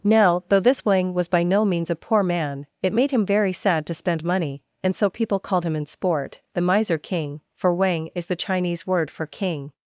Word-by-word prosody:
Now, 205 -4 +5
though 195 - +6
this 250 +7 +3
Wang 185 -3 +2
was 180 -1 0
by 175 -1 +2
no 195 +5 +3
means 175 -5 0
a 170 - 0
poor 210 +5 +1
man, 150 -6 -2 0.2
it 185 - 0
made 260 +5 +2
him 235 -6 +2
very 200 -1 +2
sad 170 -5 +1
to 170 - -4
spend 165 -1 -2
money, 170 -6 -2 0.2
and 185 0 +1
so 205 - +2
people 205 0 -1
called 185 -2 -1
him 160 -2 -1
in 150 -1 -3
sport, 155 -1 -3
the 175 - -1
Miser 185 0 +2
King, 150 -2 -5
for 180 -1 +2
Wang 175 -3 0
is 175 -1 -3
the 180 - -2
Chinese 180 -2 -2
word 175 -5 0
for 160 - -6
king. 150 -2 -5
180 Hz, 225 wpm, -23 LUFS, 165-195 Hz, 0.2 s, though